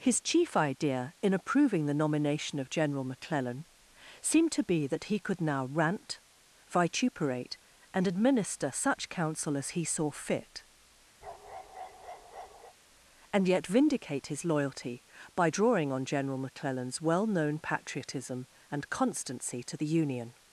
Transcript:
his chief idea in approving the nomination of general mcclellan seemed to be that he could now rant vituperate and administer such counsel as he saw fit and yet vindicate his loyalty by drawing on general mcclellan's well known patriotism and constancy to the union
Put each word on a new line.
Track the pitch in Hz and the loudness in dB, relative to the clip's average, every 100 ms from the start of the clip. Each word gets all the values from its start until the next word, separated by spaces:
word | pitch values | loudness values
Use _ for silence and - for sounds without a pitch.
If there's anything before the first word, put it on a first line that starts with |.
his | 262 226 | 2 2
chief | - 330 339 196 | 2 2 4 2
idea | 151 131 151 131 127 - | 2 2 0 0 -4 0
in | 202 | 2
approving | 185 - 269 294 180 | 2 2 4 4 4
the | 147 147 | 2 2
nomination | 156 151 147 151 - 143 | 2 2 2 0 -2 -6
of | 131 | -4
general | - 151 139 | 0 0 0
mcclellan | 131 127 - 151 123 123 160 _ _ - - - | -6 -8 -4 -2 -2 -6 -12 _ _ -20 -20 -6
seemed | - 311 330 | 2 4 4
to | - | 2
be | 226 170 139 | 2 2 2
that | 160 - | -4 -2
he | 208 | -2
could | - 180 | -2 0
now | 156 139 127 | 0 0 0
rant | 147 156 202 - - _ _ _ - - | 2 2 0 -8 -16 _ _ _ -20 -2
vituperate | 180 170 - 247 - 147 127 131 - - - - | 2 2 2 -2 0 -2 -2 -6 -14 -18 -20 -4
and | 185 190 | 0 0
administer | 180 240 262 175 - 143 | 4 4 4 0 -2 -4
such | - 277 - - | 0 0 -2 -4
counsel | - 156 160 165 | -2 -2 -2 -2
as | 139 - 175 | -2 -2 -4
he | |
saw | 160 - 151 | -4 -2 -2
fit | - - 170 - - - - _ - - - - - - - - - - - - - - - - - - - - - - - - | -4 -4 -4 -4 -18 -18 -20 _ -20 -20 -20 -18 -18 -18 -18 -18 -16 -16 -16 -18 -18 -18 -18 -18 -20 -20 -20 -20 -20 -20 -20 -2
and | 202 185 | 2 4
yet | 180 | 2
vindicate | - 220 302 277 - 143 - | 4 4 4 2 -2 -6 -4
his | 151 | -4
loyalty | 170 151 139 - 131 120 - - - | 2 2 0 -4 -8 -10 -14 -20 -8
by | - 165 | 2 2
drawing | 165 226 214 143 | 4 2 4 2
on | 131 | -2
general | 131 143 139 131 | 0 -2 -2 -4
mcclellan's | 135 - 143 131 127 - | -6 -4 -4 -2 -4 -2
well | 160 170 220 | 0 2 2
known | 185 151 156 | 2 0 -2
patriotism | - 156 - 143 - 139 - 127 127 - - | -4 -4 -4 -10 -8 -8 -6 -8 -8 -18 -8
and | 143 - | -8 -6
constancy | - 262 - - 123 - 123 | -2 -2 -2 -8 -8 -8 -10
to | - 160 | -10 -6
the | 151 | 0
union | 165 151 123 117 - _ | 2 0 -2 -8 -16 _